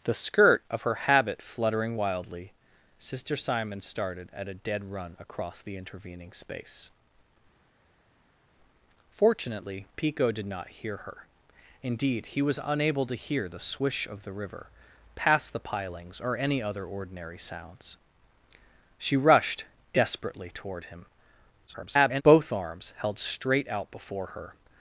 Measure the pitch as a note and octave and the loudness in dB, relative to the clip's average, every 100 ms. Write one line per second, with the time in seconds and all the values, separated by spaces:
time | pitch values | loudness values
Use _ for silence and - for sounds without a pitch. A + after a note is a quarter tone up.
0 | - A2+ - - G3+ B2 _ A2+ A#2+ A2 | -2 -2 0 6 8 8 _ -4 -2 -2
1 | - C#3 G#2+ - - - A2+ A2 A2+ A2+ | 4 4 4 -4 -10 0 0 2 -2 -2
2 | G2+ F#2 F2 F2 F#2+ _ _ _ _ _ | 0 -2 -4 -10 -12 _ _ _ _ _
3 | - C3 - C#3+ - A#2 G#2+ G2+ - - | -8 -6 -4 -2 0 0 -2 -6 -8 -4
4 | G2 F2+ F2+ - G2 F#2 - G#2 G2 G2 | -4 -4 -10 -8 -8 -6 -4 -4 -4 -8
5 | F2 E2 F2 - F2 - - G2 F#2 F2+ | -8 -12 -12 -8 -8 -8 -10 -10 -10 -14
6 | F2+ F2 F2 - - E2+ - - - _ | -14 -14 -12 -12 -10 -12 -8 -10 -10 _
7 | _ _ _ _ _ _ _ _ _ _ | _ _ _ _ _ _ _ _ _ _
8 | _ _ _ _ _ _ _ _ _ _ | _ _ _ _ _ _ _ _ _ _
9 | _ - G#3+ A3+ - G#2 G2 G2 G2+ - | _ 4 4 4 -4 -6 -6 -10 -10 -4
10 | D#3 D3+ B2+ A2 G2+ F#2 F2 - A2 G2+ | -2 2 0 0 -4 -6 -10 -10 -8 -8
11 | - - - _ _ - - - B2+ A#2 | -12 -16 -20 _ _ -20 -20 -8 -4 0
12 | C3+ A#2 - - C#3+ C3+ - D3 D3+ C#3+ | 0 0 -2 0 2 0 -2 0 2 0
13 | B2+ A#2+ - C#3+ F#2 F2+ - - C3+ - | -2 -4 -2 -2 -2 -6 -6 0 -2 0
14 | - G#2 G#2 G2 G2+ - - - - - | -6 -8 -10 -8 -8 -10 -14 -20 -20 -20
15 | - - D#3+ D3+ - - - G2+ F#2+ E2+ | -18 0 4 4 2 -6 -4 -6 -4 -8
16 | F2 - B2 A#2 C#3 C#3 G#2+ G2+ F2+ G2 | -12 -6 -4 0 0 0 -2 -4 -6 -8
17 | F#2 F#2 E2 F2 - E2+ E2 F2+ - - | -8 -8 -10 -8 -8 -8 -12 -14 -14 -16
18 | _ _ _ _ _ - - - _ _ | _ _ _ _ _ -20 -20 -20 _ _
19 | - C#3 D3 C#3 - - - _ _ - | 0 4 8 8 8 -4 -8 _ _ 2
20 | A2+ - G#2 G2+ F2+ - G2 F2+ - F2 | 4 2 -4 -8 -10 -10 -8 -8 -10 -18
21 | F2 _ _ - - _ - - - C#3+ | -18 _ _ -20 -20 _ -18 -14 2 4
22 | C3+ C3+ D3 D#3+ - G#2+ E2+ F2 - - | 6 8 10 10 8 -4 -4 -6 -10 -4
23 | G#2+ G2 - - C3 C3+ - G#2+ - - | -4 -2 -4 -2 2 0 0 -6 -6 -12
24 | - G2 F#2 E2 E2+ - _ _ | -8 -8 -6 -10 -14 -18 _ _